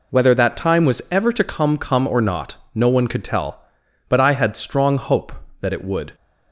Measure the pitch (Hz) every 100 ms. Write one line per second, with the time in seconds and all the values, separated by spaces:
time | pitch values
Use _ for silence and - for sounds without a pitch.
0 | _ 127 127 123 123 - 165 170 156 123
1 | - 185 226 233 190 - 151 147 - 127
2 | 127 120 104 85 73 - _ 110 123 127
3 | 123 110 - 101 71 - _ _ _ _
4 | _ 127 135 135 113 - - 139 139 139
5 | - 139 - - - - 98 90 95 92
6 | 73 - _ _ _